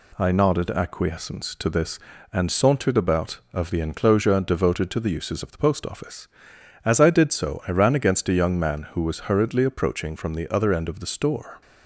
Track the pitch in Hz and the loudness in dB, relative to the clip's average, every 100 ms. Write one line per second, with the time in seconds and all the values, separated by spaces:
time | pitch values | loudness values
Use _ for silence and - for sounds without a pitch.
0 | _ - 92 92 98 90 87 - 90 - | _ -2 0 4 4 2 0 -2 -4 -2
1 | 87 82 - - - - 87 82 80 - | -4 -4 -10 -10 -10 -6 -2 -2 -2 -8
2 | - - - 98 90 - 135 139 - 123 | -18 -20 -6 -4 -2 2 2 2 0 0
3 | 87 80 - - _ 90 85 85 78 76 | 2 -2 -2 -14 _ -6 -2 -2 -4 0
4 | 113 107 104 98 92 85 90 87 92 123 | 4 4 4 2 2 2 2 2 -2 -2
5 | 113 76 - 80 - - 147 143 - - | -2 -4 -6 -8 -10 -2 -2 0 -8 -12
6 | - - - _ - - - - 113 117 | -16 -16 -20 _ -20 -20 -20 -6 0 6
7 | 156 170 156 - 73 - - 90 104 139 | 6 6 2 0 -4 -6 -2 4 4 4
8 | 104 92 - 90 87 87 80 73 78 - | 2 0 0 2 2 2 0 -2 -6 -2
9 | 80 - - 101 113 120 131 - 65 - | -2 -4 -2 0 2 0 -2 0 -4 -2
10 | 78 80 82 80 82 - 104 85 82 87 | -8 -6 -6 -4 -2 0 2 0 -2 -6
11 | 90 - 143 127 - - _ _ | -10 -4 -2 -2 -10 -20 _ _